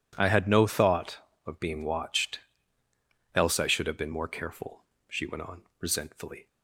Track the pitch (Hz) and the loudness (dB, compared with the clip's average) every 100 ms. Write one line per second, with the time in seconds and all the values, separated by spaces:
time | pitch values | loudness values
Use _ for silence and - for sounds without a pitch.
0 | _ - 98 104 98 107 107 - 101 87 | _ 0 4 4 6 6 6 4 4 4
1 | 78 - _ _ - 80 85 78 76 78 | -2 -16 _ _ -14 -8 -6 -6 -4 -4
2 | 78 - - - _ _ _ _ _ _ | -2 -4 -4 -8 _ _ _ _ _ _
3 | _ _ _ 90 85 - 76 - 82 78 | _ _ _ 2 2 2 0 0 -2 -4
4 | 76 82 80 - 82 - - - _ _ | -6 -4 -6 -8 -10 -10 -14 -14 _ _
5 | _ - - 78 82 87 _ _ 85 - | _ -8 -6 -8 -10 -14 _ _ -4 -4
6 | 76 - 78 67 _ _ | -6 -14 -14 -14 _ _